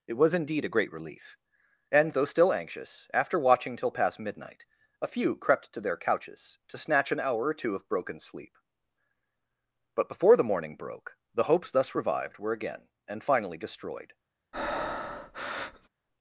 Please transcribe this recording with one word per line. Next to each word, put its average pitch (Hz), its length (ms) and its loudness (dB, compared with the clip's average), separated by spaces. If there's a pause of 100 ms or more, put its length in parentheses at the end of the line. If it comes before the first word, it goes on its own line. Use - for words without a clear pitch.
It 117 60 -6
was 147 200 6
indeed 151 320 0
a 98 40 -2
great 101 220 2
relief; - 460 -14 (540)
and 151 220 4
though 139 120 2
still 170 260 4
anxious, - 640 -8
after 143 240 0
watching 127 400 4
till 120 140 -2
past 101 280 0
midnight, - 460 -10 (340)
a 151 80 -4
few 214 280 -2
crept - 380 2
to 117 80 -8
their 95 160 -2
couches, - 600 -4 (120)
to - 100 -10
snatch 143 320 0
an 147 80 0
hour 120 260 0
or 151 80 -2
two 120 220 -4
of 95 120 -8
broken 90 320 -2
sleep. - 380 -14 (1400)
But - 160 0
before 208 260 8
the 175 80 10
morning 87 320 -2
broke, - 420 -12 (180)
the 113 80 2
hopes 170 260 4
thus 131 240 2
revived 71 460 -2
were 107 120 -4
again 107 360 -6 (200)
and 104 160 -8
finally 104 360 0
destroyed. - 560 -10 (2000)